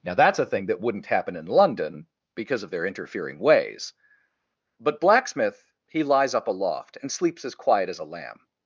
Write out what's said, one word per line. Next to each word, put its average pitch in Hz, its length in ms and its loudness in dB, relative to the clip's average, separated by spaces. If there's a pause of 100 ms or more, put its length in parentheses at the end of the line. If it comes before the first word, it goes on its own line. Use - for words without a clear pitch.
Now 90 120 -6
that's 151 240 6
a 135 60 2
thing 101 220 -4
that 98 140 -2
wouldn't 104 240 -4
happen 95 300 -2
in 80 100 -10
London, 90 600 2 (260)
because 113 300 -4
of 85 80 -12
their 87 160 -4
interfering 85 500 -8
ways; 78 560 2 (840)
but 147 200 -4
blacksmith 180 720 2 (160)
he 160 140 -4
lies 139 320 2
up 120 140 -2
aloft 92 560 -4
and 135 80 -8
sleeps 170 340 -2
as 123 80 -8
quiet 101 340 2
as 87 120 -8
a 80 60 -8
lamb. 76 420 -14 (180)